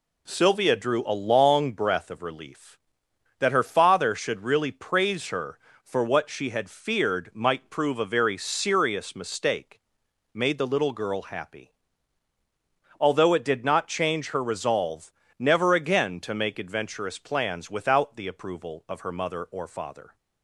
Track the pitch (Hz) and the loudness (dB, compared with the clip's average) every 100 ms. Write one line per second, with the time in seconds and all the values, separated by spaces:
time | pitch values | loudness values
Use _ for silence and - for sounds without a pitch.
0 | _ _ - - 180 202 185 113 123 117 | _ _ -14 4 4 4 2 2 0 -2
1 | - 104 101 123 139 147 147 104 104 90 | -2 -4 4 6 6 4 0 -2 0 0
2 | - 82 85 78 73 65 - _ _ _ | -2 -12 -10 -12 -16 -18 -20 _ _ _
3 | _ _ _ _ 131 131 127 165 175 185 | _ _ _ _ 2 2 2 4 6 6
4 | 131 104 - 107 110 147 147 - - 185 | 2 -2 -4 -6 0 0 0 -8 -2 0
5 | 202 185 - 92 73 - _ _ _ 127 | 0 -4 -6 -6 -6 -12 _ _ _ -2
6 | 117 143 - - 135 110 98 - - 220 | 2 2 0 -8 -6 -6 -8 -12 -4 0
7 | 120 92 85 110 123 131 _ - 151 120 | 0 -2 -6 -2 0 0 _ -4 -4 -2
8 | 104 120 113 98 - - 202 196 143 101 | -2 2 0 -2 -6 -4 0 0 0 -2
9 | - 95 87 - 151 92 - - _ _ | -6 -12 -10 -2 -2 -2 -8 -20 _ _
10 | _ _ _ 110 127 143 131 139 147 110 | _ _ _ -4 -2 -2 -2 0 -2 -2
11 | 104 98 - 90 76 76 65 _ _ _ | -4 -4 -6 -12 -12 -18 -20 _ _ _
12 | _ _ _ _ _ _ _ _ _ _ | _ _ _ _ _ _ _ _ _ _
13 | 147 143 165 170 135 127 131 151 - - | 2 6 6 4 2 0 2 2 0 -2
14 | 160 160 - 139 120 104 120 110 87 78 | 0 0 -4 -4 -2 -2 0 0 0 -6
15 | - _ _ _ 127 165 180 175 147 190 | -16 _ _ _ 2 4 4 2 2 0
16 | 107 87 - 107 107 104 90 110 107 - | 0 -6 -8 -4 -4 -4 -6 -6 -6 -8
17 | 98 - - 143 113 87 85 104 131 135 | -8 -10 -6 -4 -2 -6 -8 -4 2 2
18 | 147 - 95 90 98 87 85 80 - 95 | 2 -6 -10 -10 -10 -10 -10 -12 -12 -8
19 | 92 87 90 87 87 92 82 - 76 71 | -8 -6 -6 -6 -10 -10 -10 -10 -12 -14
20 | - _ _ _ | -20 _ _ _